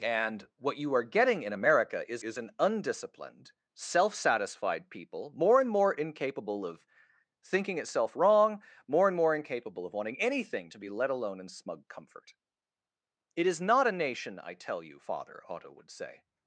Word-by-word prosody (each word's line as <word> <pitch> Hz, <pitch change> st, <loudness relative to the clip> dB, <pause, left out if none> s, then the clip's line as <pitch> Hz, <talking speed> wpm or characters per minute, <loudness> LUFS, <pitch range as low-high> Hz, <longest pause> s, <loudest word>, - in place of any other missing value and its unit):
And 110 Hz, -2 st, -1 dB
what 140 Hz, +2 st, -3 dB
you 145 Hz, -1 st, -2 dB
are 120 Hz, -, +3 dB
getting 230 Hz, -, +3 dB
in 105 Hz, -, -5 dB
America 100 Hz, -, +3 dB
is 120 Hz, -1 st, -7 dB
is 115 Hz, -, -8 dB
an 115 Hz, -3 st, -9 dB
undisciplined, 220 Hz, -, -3 dB, 0.2 s
self -, -, +1 dB
satisfied -, -, -1 dB
people, 475 Hz, -1 st, -13 dB
more -, -, +6 dB
and 265 Hz, -2 st, +2 dB
more 200 Hz, -2 st, +4 dB
incapable 135 Hz, -9 st, -6 dB
of 85 Hz, -, -11 dB, 0.6 s
thinking 190 Hz, -1 st, -1 dB
itself 110 Hz, -, -2 dB
wrong, 210 Hz, +1 st, +5 dB, 0.2 s
more 195 Hz, +2 st, +5 dB
and 180 Hz, -, -4 dB
more 160 Hz, -1 st, +4 dB
incapable 150 Hz, -, -7 dB
of -, -, -12 dB
wanting 105 Hz, +2 st, -6 dB
anything 235 Hz, -, -2 dB
to -, -, -18 dB
be 100 Hz, -, -12 dB
let 125 Hz, +7 st, -2 dB
alone 115 Hz, -8 st, -4 dB
in 95 Hz, -, -14 dB
smug 90 Hz, -, -13 dB
comfort. -, -, -20 dB, 1.0 s
It 170 Hz, +2 st, +1 dB
is 180 Hz, -2 st, 0 dB
not 240 Hz, +7 st, +5 dB
a 230 Hz, -, +2 dB
nation, 140 Hz, -9 st, -4 dB
I -, -, -12 dB
tell -, -, -8 dB
you, 75 Hz, -3 st, -20 dB
Father," -, -, -9 dB
Otto -, -, -13 dB
would -, -, -27 dB
say. -, -, -14 dB
150 Hz, 175 wpm, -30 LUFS, -, 1.0 s, more